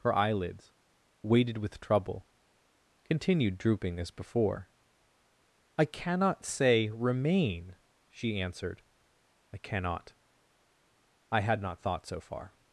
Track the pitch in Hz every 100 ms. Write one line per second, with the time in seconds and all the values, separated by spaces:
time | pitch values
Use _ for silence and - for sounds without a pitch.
0 | 120 101 104 107 87 92 - _ _ _
1 | _ _ 107 120 120 110 104 - - 104
2 | 95 101 - _ _ _ _ _ _ _
3 | _ 160 - 180 110 92 113 107 92 87
4 | 87 - - 120 104 98 95 _ _ _
5 | _ _ _ _ _ _ _ - 151 -
6 | 175 180 190 - - - 131 117 107 113
7 | 120 127 147 190 131 85 90 - _ _
8 | _ - 117 101 92 - 92 - _ _
9 | _ _ _ _ _ 101 - 101 90 85
10 | - _ _ _ _ _ _ _ _ _
11 | _ _ _ 113 104 107 98 85 95 87
12 | - 87 - - 90 _ _